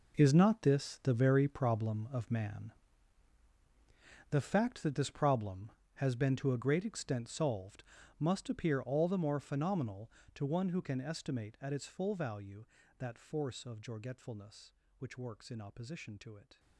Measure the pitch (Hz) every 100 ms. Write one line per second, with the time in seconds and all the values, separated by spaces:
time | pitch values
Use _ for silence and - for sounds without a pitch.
0 | _ - 143 156 202 220 143 139 - -
1 | - 117 131 135 139 - 123 110 110 107
2 | 107 131 104 113 104 98 110 _ _ _
3 | _ _ _ _ _ _ _ _ _ _
4 | - - - 147 - 196 233 - 156 139
5 | 135 - 147 127 104 95 110 - _ -
6 | 135 120 135 131 139 123 123 160 214 -
7 | - 127 117 - 156 107 95 - - -
8 | - _ 151 196 - - 170 139 123 147
9 | 175 190 151 143 - 139 165 196 117 98
10 | 113 - - - 143 170 190 180 175 131
11 | 135 165 - 127 107 - 135 143 - -
12 | 190 196 135 104 98 101 110 _ _ _
13 | 127 113 - 156 143 - 123 107 107 110
14 | 123 127 - 107 101 - - _ _ _
15 | 127 - 123 107 - 117 101 - 117 165
16 | - 104 113 104 - - _